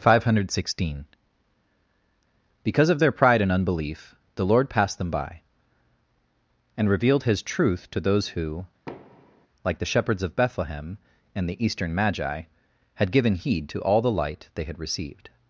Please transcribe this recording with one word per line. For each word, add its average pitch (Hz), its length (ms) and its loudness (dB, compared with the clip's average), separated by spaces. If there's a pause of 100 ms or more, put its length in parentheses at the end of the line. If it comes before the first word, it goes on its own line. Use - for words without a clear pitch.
(Five 117 220 6
hundred 107 260 0
sixteen) 76 560 -6 (1600)
Because 147 260 4
of 170 80 2
their 147 140 4
pride 123 280 6
and 95 120 4
unbelief, 85 640 -2 (180)
the 95 140 -2
Lord 120 200 4
passed 101 300 0
them 90 140 -4
by, 76 300 -8 (1300)
and 107 140 0
revealed 120 360 2
His 107 180 2
truth 104 480 0
to - 80 -4
those 98 300 0
who, 80 360 -6 (960)
like 87 140 -2
the - 140 -6
shepherds 110 320 0
of 85 120 -6
Bethlehem 82 600 -4 (380)
and 92 120 -2
the 92 160 -4
Eastern 95 300 -2
magi, 82 520 -2 (500)
had 95 160 -2
given 117 240 2
heed 85 340 -4
to - 140 -8
all 104 180 2
the 123 100 0
light 80 440 -4
they 82 100 -6
had 80 140 -10
received. 78 500 -10 (200)